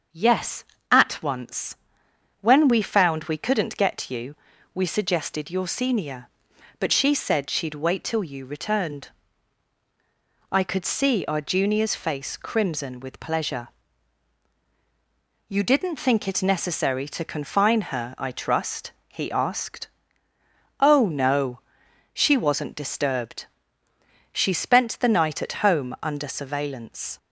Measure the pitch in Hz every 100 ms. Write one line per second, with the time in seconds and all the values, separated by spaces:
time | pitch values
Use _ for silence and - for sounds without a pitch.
0 | _ 160 214 226 - - - _ _ 151
1 | - - 156 127 123 - - - _ _
2 | _ _ _ _ 202 277 294 233 196 202
3 | 180 156 - 156 - 254 180 - 196 -
4 | - 120 123 147 _ _ _ - 185 -
5 | 190 170 - 151 147 180 185 - 254 240
6 | 151 123 123 _ _ _ - _ 190 -
7 | 277 285 - 156 139 - 160 147 160 185
8 | - 226 165 139 131 147 - 214 165 147
9 | - _ _ _ _ _ _ _ _ _
10 | _ _ _ _ _ 190 185 190 - -
11 | 277 226 - 151 147 185 202 214 214 -
12 | 170 139 - - - 220 196 156 135 123
13 | 131 - - 160 151 131 123 _ _ _
14 | _ _ _ _ _ _ _ _ _ _
15 | _ _ _ _ _ 196 190 277 370 311
16 | - 226 - - 190 190 - - 147 131
17 | 139 - 160 156 147 196 208 226 175 127
18 | 120 131 131 - - 131 - - - _
19 | _ - 147 127 143 196 - - - _
20 | _ _ _ _ _ _ _ _ 285 294
21 | 208 147 131 143 135 123 _ _ _ _
22 | _ - - 277 160 143 147 - 139 -
23 | 139 131 117 - - _ _ _ _ _
24 | _ _ _ - - 180 - 247 233 -
25 | 240 202 156 - - - 208 165 127 -
26 | 156 147 143 - 131 143 147 131 113 -
27 | - - _